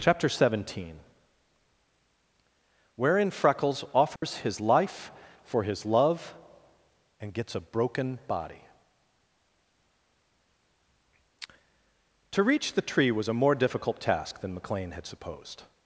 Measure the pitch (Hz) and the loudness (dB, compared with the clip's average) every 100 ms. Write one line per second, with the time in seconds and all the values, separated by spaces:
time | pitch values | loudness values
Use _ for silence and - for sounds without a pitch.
0 | - 170 147 - 127 107 98 - 85 76 | 2 2 0 2 2 2 -6 -10 -12 -16
1 | - _ _ _ _ _ _ _ _ _ | -20 _ _ _ _ _ _ _ _ _
2 | _ _ _ _ _ _ _ _ _ - | _ _ _ _ _ _ _ _ _ -2
3 | 135 190 202 - 151 135 143 131 - 127 | 2 2 2 2 2 4 0 -2 0 2
4 | 147 - - - 117 95 107 135 196 - | 2 0 -8 -4 -4 -2 4 4 2 -8
5 | - - - - - 120 101 98 107 113 | -18 -20 -20 -20 -2 -2 0 -4 2 4
6 | 147 170 - - - - _ _ _ _ | 4 2 -8 -18 -20 -20 _ _ _ _
7 | _ _ 104 98 113 - 82 113 120 - | _ _ -8 -6 -6 -8 -4 -2 0 -2
8 | 131 127 - 95 78 67 - _ _ _ | -6 -6 -6 -6 -6 -14 -20 _ _ _
9 | _ _ _ _ _ _ _ _ _ _ | _ _ _ _ _ _ _ _ _ _
10 | _ _ _ _ _ _ _ _ _ _ | _ _ _ _ _ _ _ _ _ _
11 | _ _ _ _ - - _ _ _ _ | _ _ _ _ -18 -18 _ _ _ _
12 | _ _ _ - 202 302 - - - - | _ _ _ 2 2 2 0 -2 0 2
13 | 131 107 107 113 139 135 127 117 - - | 2 2 0 2 4 4 2 2 -4 -2
14 | - 85 76 - 95 90 - 101 90 82 | 0 0 -2 -10 -8 -8 -6 -6 -6 -10
15 | - - 90 76 - - - _ | -14 -14 -12 -14 -16 -20 -20 _